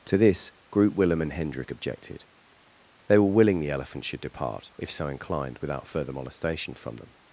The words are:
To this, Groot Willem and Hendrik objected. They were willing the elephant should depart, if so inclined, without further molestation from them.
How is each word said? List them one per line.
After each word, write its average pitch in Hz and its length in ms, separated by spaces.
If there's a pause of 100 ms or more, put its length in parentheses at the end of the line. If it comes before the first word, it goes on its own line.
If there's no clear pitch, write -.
To 98 120
this, 98 340 (200)
Groot 104 240
Willem 85 260
and 76 120
Hendrik 71 380
objected. - 560 (840)
They 104 100
were 98 120
willing 104 280
the 73 120
elephant 67 340
should - 160
depart, 64 580
if - 120
so - 160
inclined, 69 520
without 71 280
further 67 260
molestation 67 640
from 57 220
them. - 160 (200)